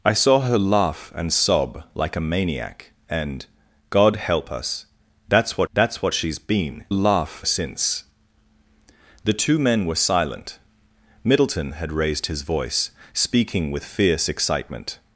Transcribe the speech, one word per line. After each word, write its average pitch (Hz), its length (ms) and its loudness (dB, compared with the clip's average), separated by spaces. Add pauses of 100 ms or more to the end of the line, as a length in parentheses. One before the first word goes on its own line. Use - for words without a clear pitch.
I 107 100 4
saw 135 280 6
her 123 160 2
laugh 98 580 0
and 85 160 -4
sob 69 520 0 (100)
like 80 220 -4
a 82 60 -2
maniac, 80 720 -4 (180)
and, 73 360 -6 (440)
God 104 260 4
help 87 360 -2
us! - 340 -8 (440)
that's 113 280 2
what 87 160 2
that's 113 280 2
what 90 120 0
she's 80 260 -4
been 85 520 -2
laugh 98 540 0
since." - 600 -4 (1200)
The 104 100 2
two 151 240 0
men 117 280 2
were 80 100 -2
silent. 80 640 -2 (640)
Middleton 113 500 2
had 78 200 -6
raised 78 340 -2
his 76 160 -6
voice, 73 480 -4 (220)
speaking 101 580 0
with 71 140 -4
fierce 87 440 2
excitement. - 680 -4 (180)